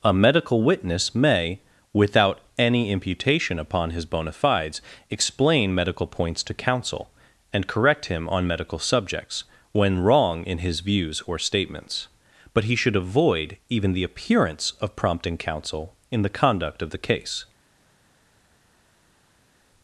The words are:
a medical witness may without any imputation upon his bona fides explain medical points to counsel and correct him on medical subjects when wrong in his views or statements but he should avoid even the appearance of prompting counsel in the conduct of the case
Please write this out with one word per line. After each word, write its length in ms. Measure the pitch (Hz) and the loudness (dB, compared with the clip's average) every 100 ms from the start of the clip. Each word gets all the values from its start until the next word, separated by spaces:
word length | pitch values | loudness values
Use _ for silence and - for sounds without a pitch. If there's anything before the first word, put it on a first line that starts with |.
a 100 | 110 | 4
medical 500 | 95 113 160 - 117 | 6 6 6 2 2
witness 500 | 120 190 92 85 - | 2 2 0 -2 -2
may 480 | 113 147 101 85 98 _ _ _ | 2 4 4 0 -6 _ _ _
without 480 | 104 104 113 98 - _ - | 2 4 6 4 0 _ 0
any 320 | 120 120 107 | 2 2 0
imputation 680 | 95 95 90 139 160 - 85 | -2 -2 -2 0 0 -2 -4
upon 320 | 78 90 82 | -2 -2 -2
his 160 | 82 80 | -4 -4
bona 240 | 82 80 | -4 -6
fides 500 | - 143 107 80 - - - _ | 0 2 2 -2 -10 -16 -20 _
explain 640 | - - - 139 156 98 | -4 -4 0 2 2 2
medical 320 | 92 87 87 87 | 0 -2 -2 -6
points 340 | - 85 78 | -4 -4 -4
to 140 | - | -8
counsel 560 | - - 127 - - - _ _ _ _ | -6 -4 -2 -4 -10 -12 _ _ _ _
and 140 | 104 95 | -4 -2
correct 400 | 110 131 147 - | 2 2 2 -4
him 200 | 85 80 | -6 -2
on 200 | 92 90 | -2 -2
medical 320 | 82 80 82 | -4 -6 -6
subjects 640 | - 127 98 78 - - - _ _ | -2 -2 -2 -10 -8 -12 -12 _ _
when 260 | 107 101 92 | 0 2 2
wrong 440 | 92 143 101 82 | 4 4 4 -2
in 120 | 90 87 | -6 -4
his 220 | 90 80 | -4 -4
views 420 | 95 101 80 76 - | -2 -2 -2 -6 -8
or 100 | 82 | -6
statements 720 | - 104 92 78 - - - _ _ _ - | -2 -2 -2 -8 -10 -10 -10 _ _ _ -2
but 80 | 117 | -2
he 120 | 110 | 0
should 200 | 120 123 | 0 2
avoid 640 | 101 90 113 165 85 78 - _ | 0 0 2 2 2 -4 -10 _
even 240 | 117 98 | 0 0
the 100 | 92 | 0
appearance 720 | 90 - - 233 101 76 - - | -2 -6 0 2 2 -2 -8 -4
of 140 | 101 | -8
prompting 420 | - 98 85 - 85 | -2 -2 0 -4 -4
counsel 580 | - 78 - 78 80 _ _ | -6 -6 -6 -8 -10 _ _
in 140 | 120 | -2
the 100 | 101 | -2
conduct 480 | - 139 101 78 - | 2 0 2 -4 -6
of 80 | 80 | -8
the 140 | 76 | -8
case 420 | - 95 - - - _ _ _ _ _ _ _ _ _ _ _ _ _ _ _ _ _ _ _ _ _ _ _ | -2 -2 -2 -10 -12 _ _ _ _ _ _ _ _ _ _ _ _ _ _ _ _ _ _ _ _ _ _ _